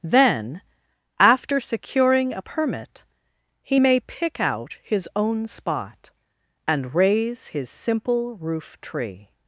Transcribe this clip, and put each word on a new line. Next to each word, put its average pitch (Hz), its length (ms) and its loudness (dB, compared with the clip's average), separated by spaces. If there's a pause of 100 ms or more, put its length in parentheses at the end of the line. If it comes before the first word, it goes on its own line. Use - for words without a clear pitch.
Then, 165 580 2 (580)
after 247 400 4
securing 262 720 0
a 196 80 -8
permit, 185 640 -6 (580)
he 269 180 2
may 262 240 4
pick - 380 -6
out 120 440 -2
his 196 320 -2
own 220 320 0
spot 123 640 -6 (560)
and 135 280 -2
raise 214 540 0
his 135 220 -6
simple 240 680 -2
roof 160 440 -6
tree. 104 500 -8 (180)